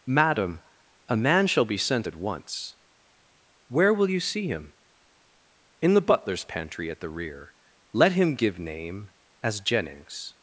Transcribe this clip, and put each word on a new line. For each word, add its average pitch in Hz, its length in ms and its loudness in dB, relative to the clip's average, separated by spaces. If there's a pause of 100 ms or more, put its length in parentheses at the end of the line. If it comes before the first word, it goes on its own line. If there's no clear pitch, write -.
"Madam, 127 560 2 (460)
a 123 80 2
man 156 320 4
shall 139 180 2
be 104 120 -4
sent 113 300 -2
at 80 100 -6
once. 87 600 -8 (920)
Where 180 260 4
will 202 160 2
you 185 100 0
see 208 280 -4
him?" 78 260 -6 (1080)
"In 175 120 4
the 202 80 6
butler's - 440 0
pantry 80 440 -8
at 80 120 -8
the 87 80 -8
rear. 78 460 -10 (380)
Let 165 200 4
him 175 220 2
give 104 240 0
name 85 520 -10 (300)
as 104 200 -2
Jennings." 76 840 -4